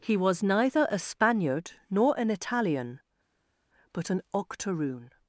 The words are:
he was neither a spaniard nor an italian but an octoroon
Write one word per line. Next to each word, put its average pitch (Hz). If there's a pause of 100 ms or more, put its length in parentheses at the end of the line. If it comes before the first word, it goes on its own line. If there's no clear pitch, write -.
he 220
was 185
neither 233
a 202
spaniard 175 (160)
nor 220
an 226
italian 160 (920)
but -
an 185 (120)
octoroon 147 (180)